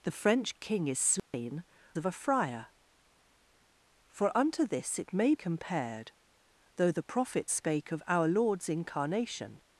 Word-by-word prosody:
The 175 - -2
French 215 +5 +2
king 205 -8 -2
is 130 -1 -1
slain 140 -3 +2 0.3
of 165 - -3
a 185 - +1
friar. 185 - 0 1.4
For 200 -1 0
unto 310 +4 +3
this - - -2
it - - -7
may 245 +10 +5
compared, 160 - -4 0.7
though 175 -1 +4
the 165 0 -3
prophet 250 +1 -1
spake 155 -2 0
of 160 -2 -4
our 175 -3 +3
Lord's 205 -1 +2
incarnation. 165 +7 -3
175 Hz, 135 wpm, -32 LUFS, 155-220 Hz, 1.4 s, may